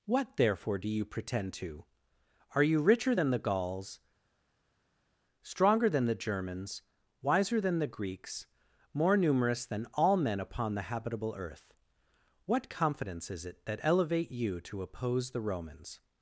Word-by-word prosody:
What 255 +3 0
therefore 105 -1 +2
do 95 - -7
you 110 0 -1
pretend 95 -1 -4
to? 80 -5 -9 0.7
Are 145 - +7
you 155 +1 +4
richer 235 - +5
than 160 - +3
the 125 - +2
Gauls, 95 -2 -3 1.4
stronger 215 +4 +4
than 140 -9 +2
the 115 -1 +2
Germans, 95 -3 -5 0.4
wiser 195 - +3
than 185 -4 +1
the 150 - +1
Greeks, 95 -6 -7 0.5
more 170 +7 +4
numerous 125 -9 +3
than 115 0 -5
all 185 +6 +5
men 110 - 0
upon 105 +2 -4
the 100 - -3
habitable 115 -1 -4
earth? 85 -5 -11 0.7
What 240 +8 0
confidence 100 - -2
is 90 -2 -8
it 90 - -13
that 105 -1 -4
elevate 170 0 +3
you 115 -8 -3
to 95 +3 -9
oppose 125 +6 -3
the 120 - -4
Romans? 85 -7 -7
120 Hz, 150 wpm, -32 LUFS, 95-160 Hz, 1.4 s, Are